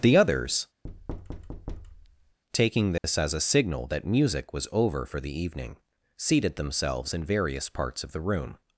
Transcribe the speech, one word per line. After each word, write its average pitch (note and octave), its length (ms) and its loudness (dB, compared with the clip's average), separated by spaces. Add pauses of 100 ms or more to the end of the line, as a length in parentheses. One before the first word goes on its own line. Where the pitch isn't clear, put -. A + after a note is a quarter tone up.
The B2 160 8
others, C#2 480 4 (1900)
taking G#2+ 420 2
this - 260 -2
as D2+ 160 0
a D#2 60 -2
signal E2+ 460 2
that D2+ 160 -4
music G#2 500 0
was C#2+ 200 -4
over D#2 320 0
for C#2 160 -6
the C#2 160 -6
evening, C#2+ 400 -6 (400)
seated A2 380 2
themselves C#2 580 -2
in E2+ 100 -4
various D#2+ 460 0
parts - 340 -6
of D2+ 80 -14
the D#2 100 -6
room. E2 380 -2 (180)